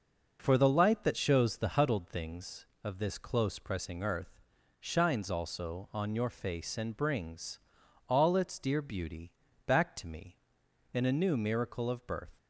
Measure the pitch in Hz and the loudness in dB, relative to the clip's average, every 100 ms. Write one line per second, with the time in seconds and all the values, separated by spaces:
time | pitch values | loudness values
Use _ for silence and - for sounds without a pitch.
0 | _ _ _ _ - 131 135 139 190 220 | _ _ _ _ 4 6 6 6 4 4
1 | 156 - - 139 117 - 101 - 147 107 | 0 0 4 4 4 0 0 2 2 2
2 | 85 87 80 87 - - - _ 107 95 | -2 -6 -6 -8 -12 -16 -20 _ -10 -4
3 | 104 - - 120 104 - - 95 - 87 | -4 -4 -2 0 0 -2 -6 -6 -6 -4
4 | 104 87 80 - _ _ _ _ - 170 | -2 -2 -6 -18 _ _ _ _ -4 0
5 | 170 123 95 87 85 - 85 87 101 107 | 2 0 -2 -2 -2 -6 -6 -6 -8 -4
6 | 104 107 120 - 98 85 - - 113 107 | -2 -2 -2 -4 -6 -4 -6 -6 -6 -2
7 | 147 127 82 82 - - _ _ _ _ | -2 -2 -4 -10 -12 -14 _ _ _ _
8 | - 127 165 185 180 - 135 147 143 101 | 0 4 6 4 0 -4 -2 -2 -2 -4
9 | 82 80 85 _ _ _ - 135 170 - | -4 -6 -14 _ _ _ 0 2 2 -6
10 | 87 80 92 _ _ _ _ _ _ 123 | -10 -12 -14 _ _ _ _ _ _ -2
11 | 127 139 190 135 107 113 120 - 120 123 | 0 2 2 2 0 0 -2 -4 -4 -4
12 | - 85 - - | -6 -6 -6 -20